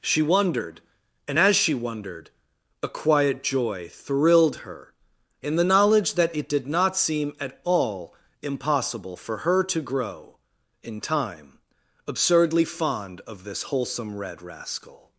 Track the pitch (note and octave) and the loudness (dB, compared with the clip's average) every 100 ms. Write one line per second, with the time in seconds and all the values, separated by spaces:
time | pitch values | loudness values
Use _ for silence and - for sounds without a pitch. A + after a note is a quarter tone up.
0 | - D#3 D3+ F#3+ G3 B2 E2+ E2 _ _ | 0 0 4 4 2 -2 -6 -14 _ _
1 | _ _ - C#3+ G3 G3+ - C3 A#2 A2 | _ _ -4 2 4 4 0 -2 -4 -6
2 | G2 E2+ D#2 _ _ _ _ _ D3 - | -8 -12 -16 _ _ _ _ _ -10 -2
3 | D#3 D3 C#3+ C3 - C3 A#2 F#2+ E2+ - | 2 4 4 0 -2 0 0 -4 -10 -14
4 | - C#3 D#3+ E3+ D#3+ - - D#2 - _ | -4 2 6 6 6 0 -12 -14 -16 _
5 | _ _ _ _ C#3+ D#3+ F3 F#3+ G#3 G#3+ | _ _ _ _ -4 0 4 6 6 4
6 | F3+ E3+ E3+ D#3 C#3+ D3 B2+ E3 F#3 - | 2 0 0 0 -2 -2 0 0 0 0
7 | - D3+ D3 C#3+ C3+ - F3 F3+ B2 G2 | -2 -2 -2 -4 -10 -6 0 2 2 -4
8 | E2+ _ _ _ D3 C3+ D3+ C#3+ - A2 | -10 _ _ _ -8 -4 0 0 0 -8
9 | F#2 F2+ - G#2+ E3 F#3 F#3 E3 B2+ C3 | -8 -10 -8 -4 0 0 0 -4 -2 -4
10 | A2 E2 D#2 _ _ _ _ _ - G#2+ | -4 -8 -16 _ _ _ _ _ -12 -10
11 | - D#3 A2+ E2 C#2+ _ _ _ _ _ | -4 -2 -2 -8 -20 _ _ _ _ _
12 | - B2+ - E3+ E3+ E3 - - D#3 A#2 | -10 -2 4 4 4 2 0 0 -2 -2
13 | G2 F2+ - G2 F#2+ F#2+ - C3+ A#2+ - | -8 -12 -14 -12 -10 -10 -2 -2 -2 -4
14 | G#2+ G2+ F#2+ E2 F2 D#2+ - - - - | -6 -6 -8 -10 -14 -12 -10 -12 -12 -20
15 | _ | _